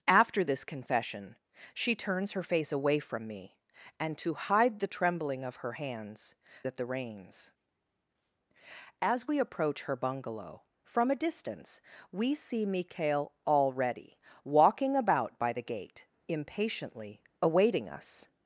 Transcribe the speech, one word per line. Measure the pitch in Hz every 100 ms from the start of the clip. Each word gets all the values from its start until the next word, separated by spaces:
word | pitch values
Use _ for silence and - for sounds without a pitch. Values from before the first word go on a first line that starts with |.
| -
After | 190 233 208
this | 160 139
confession, | - 143 - 120 - 104 95 113 _ - -
she | - -
turns | 220 - 185 196
her | 196
face | 170 170 147
away | 143 143 151
from | - 117 110
me, | 104 92 _ _ - - _
and | 156 151
to | 175
hide | 147 - 202 240 208
the | 196
trembling | - 180 175 151 131
of | 131 -
her | 123
hands, | 113 143 117 104 110 - - _ - 131
at | 127
the | 123
reins. | 131 123 104 92 - - _ _ _ _ _ _ _ _ _ _ _ - - - _
As | 185 247 -
we | 294
approach | - - 151 143
her | - 131
bungalow, | 131 135 127 110 87 - _ _
from | _ 233 247
a | 277
distance | 330 - - 104 - - - - -
we | 180 247
see | 294 - 233 208
Mikhail | 185 175 - 151 143 147 _ -
already, | 147 135 127 123 - - _ - -
walking | 135 147 170 - 269 277
about | 208 147 117 _
by | 120
the | 123
gate, | 117 110 87 - _ _ -
impatiently | 160 147 - 214 - 139 113 107 104 _ _
awaiting | 165 170 220 160 98
us. | 71 - - - _